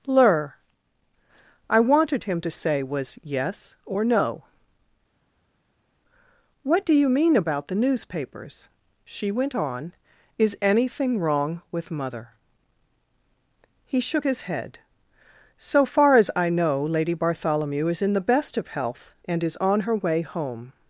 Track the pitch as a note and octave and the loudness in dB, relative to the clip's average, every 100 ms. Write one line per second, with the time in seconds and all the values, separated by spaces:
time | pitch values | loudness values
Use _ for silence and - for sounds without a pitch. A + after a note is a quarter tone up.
0 | - C4 A#3+ D#3+ D3 - _ _ _ _ | 2 4 6 4 -2 -14 _ _ _ _
1 | _ _ _ _ _ _ _ A3 A#3 D4 | _ _ _ _ _ _ _ 2 4 4
2 | D#4 C4+ - E3+ E3 - E3 C#3+ C3+ C#3+ | 2 -2 -2 -4 -4 -4 -2 -2 -2 -4
3 | C3+ - D3 C#3 C#3 - - _ - G3 | -6 -12 -6 -4 -4 -6 -18 _ -6 -2
4 | A#3 A3+ B2 - _ _ _ _ _ _ | 2 2 0 -4 _ _ _ _ _ _
5 | _ _ _ _ _ _ _ _ _ _ | _ _ _ _ _ _ _ _ _ _
6 | _ _ _ _ _ _ C4+ F4 - D4 | _ _ _ _ _ _ 0 0 4 2
7 | C#4 B3+ E4 C#4 E3 C#3+ - G3 C4 B3+ | 4 2 4 2 2 -4 -4 -2 0 -2
8 | - F3+ C3 - - - - _ _ _ | -4 -8 -8 -10 -14 -16 -18 _ _ _
9 | - - G#3 G#3+ C#4 B3 D3 B2 E3 _ | -20 -6 -4 -2 -4 -2 -4 -6 -10 _
10 | _ _ _ - G#3+ - G3+ G#3+ B3 - | _ _ _ 0 0 2 2 2 0 -2
11 | C4 A#3 D#3+ D3 D3 E3+ _ E3+ - D#3 | -2 0 0 0 0 -6 _ -8 -6 -6
12 | C3 A#2+ A2+ _ _ _ _ _ _ _ | -6 -8 -14 _ _ _ _ _ _ _
13 | _ _ _ _ _ _ _ _ _ B3+ | _ _ _ _ _ _ _ _ _ -4
14 | - D#4 C#4+ B3+ - D3 B2 - _ _ | -2 -2 -2 -4 -4 -8 -8 -16 _ _
15 | _ _ _ _ _ _ - C#4+ C4+ - | _ _ _ _ _ _ 0 2 4 4
16 | C#4+ B3+ G3 F3+ F3 E3+ E3 C#3 D3+ D#3+ | 6 6 6 0 0 2 2 0 0 0
17 | D#3+ E3+ E3+ E3 E3 D3+ D3 C#3+ E3 E3+ | 0 0 -2 -2 -2 -2 -2 -2 -2 0
18 | G3 G3 F#3 B3+ - - - D3+ A#2+ - | 0 0 2 0 0 -8 -6 -4 -6 -6
19 | - _ - E3+ E3 - F#3+ G#3 G#3 A3 | -20 _ -6 -2 -2 -2 0 0 0 -2
20 | F#3 D#3+ D#3+ F3 C#3 A#2 B2 _ | 0 -2 -2 -6 -6 -8 -14 _